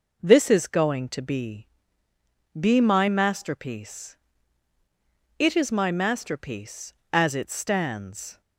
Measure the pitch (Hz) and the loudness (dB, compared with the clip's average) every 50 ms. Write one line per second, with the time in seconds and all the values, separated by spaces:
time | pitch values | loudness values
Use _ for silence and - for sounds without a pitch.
0 | _ _ _ _ - 170 226 285 - - 226 175 - - - 180 156 151 143 131 | _ _ _ _ 6 8 8 8 8 4 2 2 2 0 0 0 0 0 0 -4
1 | 127 123 - 139 127 131 143 131 120 113 107 104 110 _ _ _ _ _ _ _ | -6 -8 -8 -10 -6 -6 -6 -6 -6 -8 -10 -14 -18 _ _ _ _ _ _ _
2 | _ _ _ _ _ _ _ _ _ _ _ 156 156 214 240 254 240 214 196 190 | _ _ _ _ _ _ _ _ _ _ _ -2 2 4 4 4 4 4 4 4
3 | 196 202 202 196 196 202 196 - - - 143 _ - 135 117 104 104 - - - | 2 2 2 2 0 0 0 -4 -6 -8 -8 _ -8 -10 -10 -10 -12 -14 -16 -18
4 | - - - _ _ _ _ _ _ _ _ _ _ _ _ _ _ _ _ _ | -18 -20 -20 _ _ _ _ _ _ _ _ _ _ _ _ _ _ _ _ _
5 | _ _ _ _ _ _ _ _ 302 320 - 349 294 - 226 202 196 185 175 175 | _ _ _ _ _ _ _ _ 0 2 2 2 0 0 0 0 0 0 0 0
6 | 185 208 247 233 - - 160 - - 139 117 101 104 - - - - - _ _ | 0 -2 -2 -4 -6 -10 -10 -8 -8 -10 -10 -10 -10 -14 -16 -16 -18 -18 _ _
7 | _ _ - 165 165 156 135 135 - - - - - - 202 190 170 139 113 104 | _ _ 2 2 2 2 0 -4 -6 -6 -10 -10 -4 -2 0 0 0 -4 -6 -8
8 | 101 95 104 - - - - _ _ _ _ | -10 -12 -14 -16 -18 -18 -20 _ _ _ _